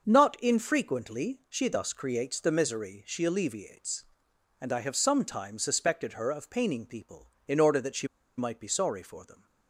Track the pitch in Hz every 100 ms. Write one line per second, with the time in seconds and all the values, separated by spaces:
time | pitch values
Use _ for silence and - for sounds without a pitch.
0 | - 247 277 - 240 233 - 294 - 123
1 | 110 113 190 269 _ - - 101 - -
2 | 135 120 135 - 170 156 143 113 98 101
3 | - - 170 190 160 107 90 - - -
4 | - _ _ _ _ _ 127 120 123 -
5 | 262 285 196 113 98 110 - - 170 160
6 | 120 - 117 151 - 240 233 123 110 113
7 | - - - _ - 147 151 143 127 -
8 | 139 _ _ - 120 110 104 - 180 98
9 | - 80 - - _ _